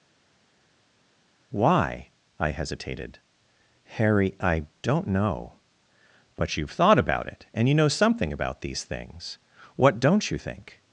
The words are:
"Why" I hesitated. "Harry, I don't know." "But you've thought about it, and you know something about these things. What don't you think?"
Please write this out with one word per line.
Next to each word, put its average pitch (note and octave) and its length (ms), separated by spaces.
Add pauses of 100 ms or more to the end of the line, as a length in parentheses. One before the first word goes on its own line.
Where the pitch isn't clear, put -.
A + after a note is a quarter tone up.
(1500)
"Why" G2+ 580 (300)
I D2+ 120
hesitated. C2+ 680 (640)
"Harry, G#2 560
I E2 260 (160)
don't C#3+ 260
know." F#2+ 460 (840)
"But - 220
you've D2+ 140
thought F#3+ 260
about B1+ 300
it, - 260
and A2+ 140
you C#3+ 80
know D3+ 140
something G#3 440
about C2 280
these C2 220
things. B1 540 (380)
What B2 240
don't F3 320
you D2 60
think?" - 460 (120)